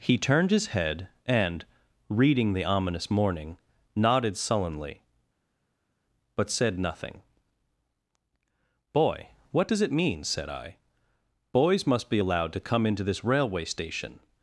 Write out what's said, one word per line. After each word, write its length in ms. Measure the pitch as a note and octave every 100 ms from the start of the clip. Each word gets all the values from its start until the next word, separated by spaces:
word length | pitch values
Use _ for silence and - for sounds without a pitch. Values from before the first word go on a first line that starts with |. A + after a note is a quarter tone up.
He 160 | - B2
turned 320 | - D3 F3+
his 180 | G#3+ G#3 G2+
head, 320 | D#2+ D#2 F#2+ _ -
and, 360 | B2 F2+ E2+ - _ _ _ _
reading 440 | G#2+ C#3 C3 G#2+
the 120 | F#2
ominous 460 | E2+ G2 F#2 E2+ -
morning, 480 | G#2 G#2 E2 D#2 E2+ _ _ _
nodded 400 | G#2+ A2+ B2+ A2+
sullenly, 680 | F#2+ - G#2+ F2 D2+ D2 - _ _ _ _ _ _ _ _ _ _ _ _ _ -
but 140 | G#2
said 280 | - A#2 F2+
nothing. 440 | F2+ - - - _ _ _ _ _ _ _ _ _ _ _ _ _ _ _ _ _
"Boy, 360 | C#3+ D3 D#2 - _ _
what 160 | D#3 G3
does 120 | G#3+
it 240 | G3 D3
mean?" 180 | F3 D#2+
said 280 | - - D2
I. 260 | C#2 A#1+ - _ _ _ _ _ _ _
"Boys 360 | B2 D#3+ G3 -
must 240 | B2 -
be 80 | A2
allowed 360 | F#2 F2 E2
to 140 | F#2+ -
come 180 | A#2 A2
into 180 | G2+
this 180 | G2 F#2
railway 420 | A2 C#3 C3 F2+
station. 540 | D#2+ - E2 - - - _ _